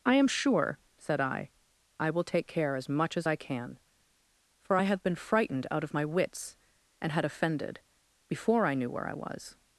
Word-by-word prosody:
I 245 - +7
am 275 0 +8
sure, 265 0 +2 0.2
said - - -1
I, - - -2 0.5
I 155 - +2
will 170 +3 +1
take 175 -1 0
care 150 -5 0
as 130 +1 -6
much 160 +4 +1
as 170 -1 -1
I 160 -1 +3
can; 125 -5 -7 0.8
for 195 - +2
I 185 - +5
have 195 -1 +2
been 185 -2 +1
frightened 170 - +1
out 155 - 0
of 155 -1 -4
my 150 0 +1
wits, 170 +5 -1 0.4
and 160 - -2
had 165 0 +1
offended, 155 0 -2 0.5
before 225 -2 +3
I 140 - +2
knew 125 -2 -1
where - - -5
I - - -6
was. - - -10
165 Hz, 195 wpm, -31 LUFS, 150-190 Hz, 0.8 s, am